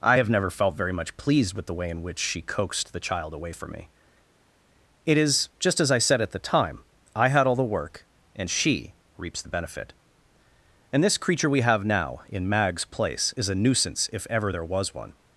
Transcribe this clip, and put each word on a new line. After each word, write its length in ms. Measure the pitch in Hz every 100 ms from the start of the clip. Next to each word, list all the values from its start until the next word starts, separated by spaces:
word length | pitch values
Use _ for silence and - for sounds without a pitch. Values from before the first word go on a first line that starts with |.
I 140 | 110 127
have 140 | 110
never 200 | 107 95
felt 280 | - 98 82
very 160 | 90
much 240 | 90 82 -
pleased 360 | - 147 98
with 120 | 101 -
the 80 |
way 160 | 87 87
in 120 | 85
which 180 | 87 85
she 220 | - -
coaxed 520 | - - 95 - -
the 80 | 90
child 320 | - 90 80
away 180 | 78 85
from 220 | 80 73
me. 160 | 73 80 _ _ _ _ _ _ _ _ _ _ _ -
It 100 | 151
is 320 | 151 139 - _
just 220 | 185 -
as 100 | 143
I 80 | 123
said 220 | - 127
at 120 | 107
the 60 | 95
time 420 | - 165 92 69 _ _ _
I 140 | 107 127
had 180 | 143 131
all 80 |
the 100 | 123
work 400 | 123 98 73 - _ _ _
and 160 | - 90
she 420 | - 160 98 - - _ -
reaps 240 | 87 -
the 120 | -
benefit 400 | 87 85 - - _ _ _ _ _ _ _ _ _ _
And 100 | 135
this 140 | 196 -
creature 320 | - 175 156
we 120 | 139
have 240 | 117 110
now, 340 | 104 101 71 - -
in 200 | 101 92
Mag's 360 | 104 98 87
place, 480 | - - 95 60 - -
is 120 | 98
a 60 |
nuisance 520 | 95 120 123 87 - -
if 140 | 101 -
ever 260 | 113 104
there 140 | 87
was 280 | 82 95 95
one." 200 | 67 52 - _